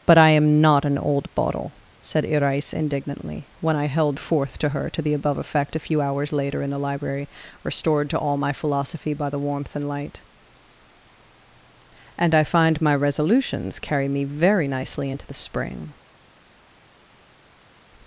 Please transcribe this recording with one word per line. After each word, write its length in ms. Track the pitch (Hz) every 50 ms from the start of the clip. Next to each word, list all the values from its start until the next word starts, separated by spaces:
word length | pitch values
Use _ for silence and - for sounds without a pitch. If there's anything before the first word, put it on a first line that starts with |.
| _
"But 120 | - 170
I 140 | 165 160 160
am 300 | 156 151 151 151 151 151
not 240 | 156 156 147 143 143
an 120 | 143 143
old 360 | 139 - 151 143 139 - - -
bottle," 380 | - - - - - - - - - - - _ _
said 220 | - - - 156 -
Irais 500 | 95 151 147 143 139 135 143 143 - -
indignantly, 720 | - 156 147 143 139 139 147 139 - - - 151 - 143 - - -
when 160 | 170 160 156
I 100 | 147 143
held 340 | 147 131 165 156 147 139 -
forth 380 | - - 170 151 135 135 -
to 120 | - - 147
her 200 | 139 139 139 139
to 120 | - -
the 120 | 147 151 147
above 240 | 143 - 147 143
effect 380 | 143 139 - - 147 143 - -
a 100 | 160 -
few 160 | - 160 151
hours 320 | 143 139 139 139 147 147 156
later 300 | 143 139 139 139 143 143
in 80 | 139
the 80 | 143 139
library, 500 | 143 139 143 143 147 143 139 139 143 - - - - - - - -
restored 460 | 147 - - - 165 151 147 147 143
to 100 | 165 -
all 160 | - 147 143
my 160 | 143 139 143
philosophy 640 | 139 - - 151 143 139 143 - - 151 - 156 147
by 160 | 143 147 143
the 100 | 143 143
warmth 360 | 143 143 143 143 143 - -
and 120 | 147 143
light, 340 | 143 143 143 143 147 - - - _ _ _ - _ - _ _ _ _ _ _ _ _ _ _ _ _ _ _ _ _ _ _ _ _ - - - _ - - _ - - - - -
"and 160 | - 175 165 156
I 100 | 156 151
find 380 | - - 170 160 160 160 151
my 140 | 160 151 147
resolutions 840 | 139 143 143 143 - 151 165 226 269 254 - - 104 - - -
carry 300 | - - - 151 139 139
me 160 | 139 139 139 139
very 440 | 139 143 147 165 190 214 196 151
nicely 440 | 139 139 131 131 - - - 143 139
into 160 | 135 135 -
the 80 | - 139
spring. 580 | - - - - 127 123 117 127 123 135 151 143 - _ _ _ _ _ _ _ _ _ _ _ _ _ _ _ _ _ _ _ _ _ _ _ _ _ _ _ _ _ _ _ _ _ _ _ _ _ _ - - -